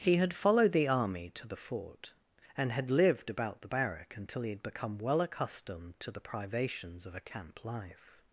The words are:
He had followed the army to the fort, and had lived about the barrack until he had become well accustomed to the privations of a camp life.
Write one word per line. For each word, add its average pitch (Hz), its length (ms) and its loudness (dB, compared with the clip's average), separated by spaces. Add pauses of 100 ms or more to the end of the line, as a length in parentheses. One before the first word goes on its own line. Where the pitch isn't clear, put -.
He 175 140 8
had 180 180 4
followed 214 380 6
the 160 160 4
army 98 480 2
to - 120 -12
the 101 80 -6
fort, - 580 -8 (440)
and 131 140 0
had 127 180 -2
lived 151 400 4
about 110 320 -2
the 92 60 -16
barrack 95 500 -4
until 104 280 -6
he 113 60 -2
had 104 140 -6
become 107 340 -6
well 131 240 2
accustomed 87 800 -6
to - 100 -8
the - 120 -10
privations 101 840 -4
of 87 100 -12
a 95 40 -8
camp - 460 -12
life. 113 680 -10